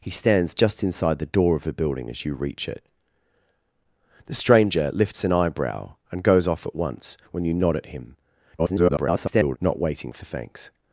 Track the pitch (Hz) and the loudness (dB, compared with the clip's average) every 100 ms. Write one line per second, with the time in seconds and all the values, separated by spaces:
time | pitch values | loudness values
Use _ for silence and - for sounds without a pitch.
0 | - - 117 101 85 - 110 - 98 - | -8 0 4 4 2 2 2 2 -4 0
1 | 82 76 76 101 87 78 78 71 78 64 | -2 -2 0 2 4 2 -2 -4 -4 -4
2 | 58 60 76 67 71 - - - _ _ | -8 -8 -8 -4 -6 -6 -8 -10 _ _
3 | _ _ _ _ _ _ _ _ _ _ | _ _ _ _ _ _ _ _ _ _
4 | _ _ - 143 - 117 104 85 73 92 | _ _ -8 -4 6 6 6 2 -2 0
5 | 104 - 95 87 85 71 64 50 50 - | -2 0 0 2 2 0 -4 -4 -12 -18
6 | _ 90 95 92 87 82 - 78 82 57 | _ 0 4 4 4 -4 -6 -4 -6 -6
7 | - - _ 87 85 87 90 76 - 67 | -12 -14 _ -4 -2 2 2 0 -6 -14
8 | 58 67 _ _ _ - 87 90 87 69 | -14 -20 _ _ _ -4 -2 2 2 2
9 | 69 90 - 110 76 64 90 - 80 71 | 0 -2 0 0 0 0 -2 0 -2 -2
10 | 62 - 85 69 55 - - _ _ | -8 -12 -10 -10 -10 -16 -20 _ _